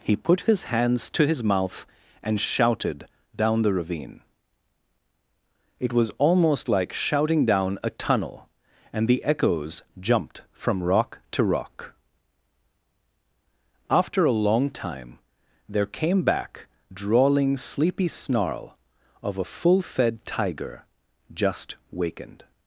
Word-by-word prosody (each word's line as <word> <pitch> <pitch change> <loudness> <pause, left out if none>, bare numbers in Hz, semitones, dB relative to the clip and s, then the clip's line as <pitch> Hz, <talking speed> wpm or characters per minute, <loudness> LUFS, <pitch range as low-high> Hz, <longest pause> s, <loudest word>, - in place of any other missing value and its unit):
He 105 - +2
put 170 - +2
his 220 -4 +3
hands 120 0 +1
to 150 -3 +3
his 150 -6 0
mouth 95 -3 -1 0.4
and 110 -1 -1
shouted 115 +1 +2 0.3
down 110 +1 +1
the 105 -3 +2
ravine 85 -5 -6 1.6
it 125 -1 -3
was 115 -3 +2
almost 160 0 +3
like 95 -2 +1
shouting 155 +1 +2
down 95 -3 +1
a - - -2
tunnel - - -2 0.5
and 110 +1 -1
the 125 +1 +2
echoes 80 - 0 0.2
jumped 110 +4 -1
from 95 - -3
rock 90 +2 0
to - - +2
rock. - - -4 1.9
After - - +2
a 110 - +3
long 110 +6 +2
time 65 - -8 0.5
there 100 -1 -1
came 165 - 0
back - - -2 0.2
drawling, 135 +8 +2
sleepy 170 +7 +1
snarl - - -1 0.5
of 100 -1 -5
a 95 - -2
full 180 +2 +2
fed 115 - -1
tiger - - -5 0.5
just - - -1 0.2
wakened. 85 -2 -7
115 Hz, 120 wpm, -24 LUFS, 100-145 Hz, 1.9 s, his